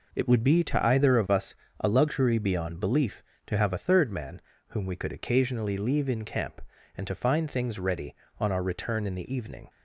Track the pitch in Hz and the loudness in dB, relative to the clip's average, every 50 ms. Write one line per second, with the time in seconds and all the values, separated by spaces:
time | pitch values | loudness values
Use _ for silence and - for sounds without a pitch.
0 | _ _ _ - 123 - 123 113 113 135 160 175 165 - - - - 113 127 139 | _ _ _ -4 2 4 2 4 4 4 4 4 2 2 2 2 4 4 4 4
1 | 143 135 127 120 101 90 98 95 - - - _ _ _ _ - - 104 107 123 | 4 4 4 4 4 4 2 2 2 -4 -16 _ _ _ _ -2 0 2 4 4
2 | 151 147 - - 131 123 117 113 104 101 92 85 82 85 85 85 101 98 120 151 | 2 2 2 0 2 2 2 2 2 0 0 0 -2 -4 -4 -4 -2 0 2 2
3 | 139 98 - - _ _ _ _ _ - 107 101 107 95 - - - - 185 190 | 0 0 -4 -10 _ _ _ _ _ -4 0 0 2 0 0 -2 0 2 2 4
4 | 151 117 101 85 71 69 85 90 _ _ _ _ _ _ - 107 98 95 90 - | 2 2 -2 -6 -6 -6 -10 -14 _ _ _ _ _ _ -6 -4 -4 -4 -4 -4
5 | - 73 - - - - 120 131 127 123 127 113 110 104 101 98 101 120 143 151 | -4 -6 -6 -8 -4 0 2 2 2 0 -2 -4 -2 -2 -2 -2 0 0 0 0
6 | 143 135 123 110 113 - - 110 78 65 - - - - _ _ _ _ _ - | 0 -2 -4 -4 -6 -6 -6 -6 -6 -6 -8 -12 -14 -14 _ _ _ _ _ -8
7 | 98 - 95 - - 123 143 165 160 147 - 127 123 120 107 95 90 95 90 82 | -6 -6 -4 -2 0 0 2 2 0 -2 -2 -2 -2 -2 -4 -2 -2 -2 -2 -2
8 | 76 71 - _ _ _ _ - 107 104 95 92 90 92 87 - - - 113 110 | -6 -10 -12 _ _ _ _ -4 -2 0 0 0 0 -2 -4 -4 -4 -4 -4 -2
9 | 104 101 92 92 - - 135 127 107 - 67 57 55 - _ _ | -2 -2 -4 -4 -6 -4 -6 -6 -6 -8 -12 -14 -14 -18 _ _